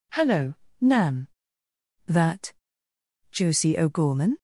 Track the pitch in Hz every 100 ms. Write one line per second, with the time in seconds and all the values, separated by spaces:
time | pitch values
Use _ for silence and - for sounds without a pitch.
0 | _ - 302 180 135 - - _ 254 262
1 | 165 131 135 _ _ _ _ _ _ _
2 | - 170 165 190 - _ _ _ _ _
3 | _ _ _ - 175 156 160 - 160 170
4 | 151 135 175 302